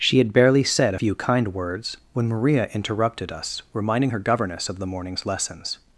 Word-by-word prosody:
"She - - +5
had 120 -5 +4
barely 130 +3 +7
said 100 - +3
few 105 -4 0
kind 125 -3 +1
words, 95 +3 -6 0.2
when 120 -2 -1
Maria 130 +5 +2
interrupted 110 +2 -2
us, - - -6
reminding 110 +5 0
her 115 -4 -3
governess 100 -5 -1
of 100 - -7
the 95 - -7
morning's 90 0 -6
lessons. - - -4
110 Hz, 180 wpm, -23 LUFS, 95-125 Hz, 0.2 s, barely